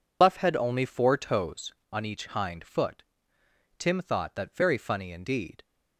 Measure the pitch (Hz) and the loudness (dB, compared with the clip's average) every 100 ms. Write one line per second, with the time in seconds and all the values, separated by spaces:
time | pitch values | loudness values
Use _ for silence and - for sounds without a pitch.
0 | _ _ 185 - 180 131 120 123 127 - | _ _ 4 6 0 0 -2 -2 -4 2
1 | 123 139 - 113 82 - - _ _ 107 | 4 4 0 -2 -2 -8 -14 _ _ -8
2 | 107 104 - 107 95 85 - - 123 - | -6 -8 -8 -6 -6 -8 -6 -2 -2 -6
3 | _ _ _ _ _ _ _ _ 170 185 | _ _ _ _ _ _ _ _ -2 -2
4 | - 101 80 - 98 - 180 127 - 101 | -2 -2 -2 -6 -8 0 2 2 -2 -4
5 | 92 87 90 127 85 - _ _ _ | -4 -10 -4 -4 -4 -14 _ _ _